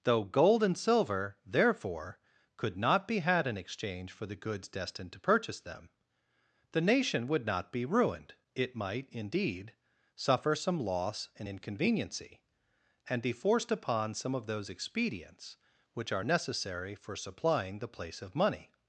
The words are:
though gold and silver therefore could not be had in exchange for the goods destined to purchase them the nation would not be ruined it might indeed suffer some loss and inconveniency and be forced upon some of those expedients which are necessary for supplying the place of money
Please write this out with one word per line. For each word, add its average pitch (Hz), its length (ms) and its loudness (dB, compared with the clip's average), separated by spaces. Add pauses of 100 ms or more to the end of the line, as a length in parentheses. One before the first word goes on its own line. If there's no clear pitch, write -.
though 117 200 4
gold 180 400 6
and 185 140 2
silver 104 680 2
therefore 98 720 0 (380)
could 107 180 -2
not 151 320 2
be 226 120 0
had 170 260 2
in 117 120 -2
exchange 92 540 -6
for - 140 -8
the 101 100 -8
goods 101 320 -6
destined 92 460 -6
to - 60 -16
purchase 220 400 2
them 85 300 -14 (840)
the 165 100 0
nation 180 460 2
would 143 180 0
not 92 260 -2
be 123 140 -2
ruined 147 480 0 (220)
it 127 200 -2
might 107 360 -4
indeed 107 640 -4 (420)
suffer 139 400 2
some 175 240 -2
loss 95 580 -2
and 104 120 -8
inconveniency 107 960 -2 (680)
and 123 120 0
be 123 120 0
forced 220 380 2
upon 110 440 0
some 131 200 -2
of 117 120 -4
those 107 220 -4
expedients - 880 -6 (360)
which 117 200 -4
are 98 120 0
necessary 104 720 -2
for 101 220 -10
supplying 101 640 -2
the 117 80 -8
place 85 340 -10
of 95 140 -12
money 143 360 -2 (180)